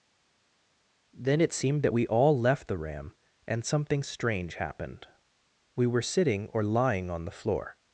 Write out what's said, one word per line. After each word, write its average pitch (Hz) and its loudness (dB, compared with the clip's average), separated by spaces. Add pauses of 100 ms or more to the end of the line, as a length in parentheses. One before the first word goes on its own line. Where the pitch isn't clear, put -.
(1120)
Then 135 2
it 156 2
seemed 143 0
that 127 2
we 120 2
all 131 4
left 123 2
the 98 -4
ram 76 -8 (320)
and 117 -4
something 147 0
strange 92 -2
happened. 71 -8 (680)
We 123 2
were 120 2
sitting 113 0
or 107 0
lying 104 0
on 85 -4
the 87 -8
floor. - -4 (160)